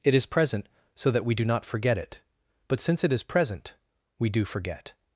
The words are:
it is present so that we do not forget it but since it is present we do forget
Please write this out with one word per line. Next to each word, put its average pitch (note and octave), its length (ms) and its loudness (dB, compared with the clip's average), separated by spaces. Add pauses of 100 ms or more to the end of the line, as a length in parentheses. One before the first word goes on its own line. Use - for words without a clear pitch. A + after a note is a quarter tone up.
it C3+ 120 4
is C3 100 2
present C#3+ 420 0 (280)
so - 160 2
that A#2 140 0
we A#2 100 2
do A2 100 0
not A#2 200 0
forget A#2 320 -2
it - 240 -10 (460)
but C3 120 0
since E3+ 240 0
it D3 100 2
is A#2+ 100 -2
present A#2+ 520 -2 (420)
we A#2 120 0
do G#2 160 0
forget F2+ 480 -10 (220)